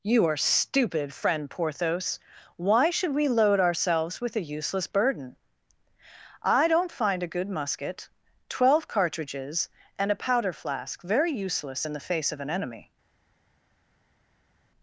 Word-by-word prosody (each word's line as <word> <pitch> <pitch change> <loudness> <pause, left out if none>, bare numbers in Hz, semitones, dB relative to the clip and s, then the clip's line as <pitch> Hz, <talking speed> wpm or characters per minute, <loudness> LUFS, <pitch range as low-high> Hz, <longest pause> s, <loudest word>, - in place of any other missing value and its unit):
"You 225 -1 +4
are 155 -2 0
stupid, 155 - +2
friend 150 -1 -1
Porthos. 170 +3 -2 0.4
Why 215 - +4
should 355 -3 0
we 295 +1 +2
load 215 -6 +4
ourselves 175 -1 +1
with 240 -2 -4
a 200 - -1
useless 155 +5 -3
burden?" 200 - 0 1.1
"I 330 - +4
don't 340 +2 +2
find 200 -7 0
a 175 0 -5
good 180 +3 -2
musket, 150 -7 -4 0.4
twelve 285 +5 +4
cartridges, 155 -5 -2 0.3
and 200 +1 +2
a - - -8
powder 240 -7 +1
flask 140 -2 -6
very 275 - +2
useless 175 - -3
in 155 - -5
the 150 -1 -8
face 160 -4 0
of 145 - -9
an 140 - -6
enemy." 130 -9 -5
180 Hz, 140 wpm, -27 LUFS, 155-235 Hz, 1.1 s, You